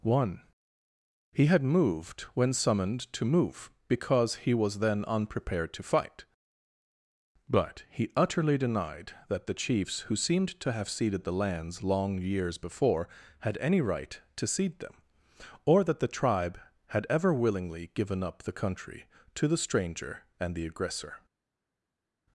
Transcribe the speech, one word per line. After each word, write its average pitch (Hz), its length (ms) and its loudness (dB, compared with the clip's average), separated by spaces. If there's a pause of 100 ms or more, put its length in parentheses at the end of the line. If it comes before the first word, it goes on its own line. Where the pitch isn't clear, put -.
"One 113 400 2 (920)
He 139 140 6
had 170 140 6
moved 131 600 2 (120)
when 127 200 2
summoned 107 580 0
to - 140 -2
move, 139 440 0 (200)
because 120 560 2
he 120 80 4
was 101 260 2
then 104 240 2
unprepared 104 720 -2
to - 100 -12
fight; - 400 -2 (1300)
but 92 400 2
he - 260 -4
utterly 151 400 2
denied 95 560 -2 (160)
that 95 180 -2
the 98 80 -4
chiefs - 540 -2
who 110 80 0
seemed 180 460 0
to 131 100 -2
have 107 160 -4
ceded 98 380 -2
the 87 80 -2
lands 90 500 -4
long 95 340 0
years 92 380 -2
before 87 540 0 (300)
had 104 180 -4
any 165 240 2
right 85 400 -4 (160)
to 123 100 -4
cede 190 320 -2
them, - 220 -14 (640)
or 180 180 8
that 165 160 0
the - 160 -2
tribe 92 420 0 (280)
had - 240 -2
ever 160 240 2
willingly 90 540 0
given 95 360 0
up 82 200 -6
the 92 100 -6
country - 520 -4 (280)
to 151 140 0
the 160 100 2
stranger 85 680 -4 (160)
and 87 160 -2
the 82 100 -4
aggressor. 80 540 -6 (1200)